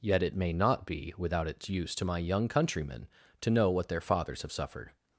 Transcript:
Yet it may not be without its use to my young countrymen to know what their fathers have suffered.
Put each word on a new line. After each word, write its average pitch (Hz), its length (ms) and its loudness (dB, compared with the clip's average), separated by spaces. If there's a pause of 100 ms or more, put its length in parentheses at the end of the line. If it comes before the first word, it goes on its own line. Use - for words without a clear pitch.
Yet 95 220 4
it 85 120 0
may 90 160 2
not 98 340 2
be - 320 -6
without 85 300 0
its - 220 -8
use 92 260 -2
to - 100 -2
my 87 120 0
young 92 300 0
countrymen 76 600 -2 (340)
to 117 100 2
know 113 180 6
what 90 180 2
their 82 140 -2
fathers 82 400 0
have - 100 -8
suffered. - 420 -8 (260)